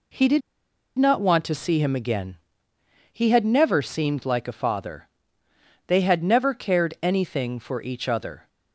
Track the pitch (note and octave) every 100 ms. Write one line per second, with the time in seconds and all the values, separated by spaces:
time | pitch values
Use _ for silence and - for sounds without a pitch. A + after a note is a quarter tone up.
0 | _ - C4 D4 - _ _ _ _ -
1 | C4+ C4+ F#3+ E3 E3 D3+ - D#3+ D3 C3+
2 | A#2 G#2+ F#2+ F2 _ _ _ _ _ _
3 | _ - A#3 A#3 G#3+ B3 D#4 E3+ - -
4 | D3+ D3 C3 B2 - - B2 G2+ F2+ D2+
5 | _ _ _ _ _ _ _ _ - F3+
6 | F#3 E3+ F3 A#3+ C4+ - - F3+ E3+ -
7 | F3 G3 F3+ C#3+ B2 B2 - B2+ B2 B2+
8 | - A2+ - C#2+ _ _ _